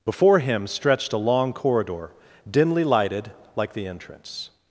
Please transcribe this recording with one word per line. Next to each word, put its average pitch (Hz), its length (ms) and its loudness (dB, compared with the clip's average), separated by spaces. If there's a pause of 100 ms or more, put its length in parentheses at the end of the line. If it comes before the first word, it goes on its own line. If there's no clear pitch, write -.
Before 185 360 4
him 120 260 -2
stretched - 480 0
a 117 40 -2
long 123 360 0
corridor, 92 580 -2 (380)
dimly 165 340 2
lighted 107 480 0 (240)
like 107 180 -4
the 104 120 -8
entrance. - 640 -14 (200)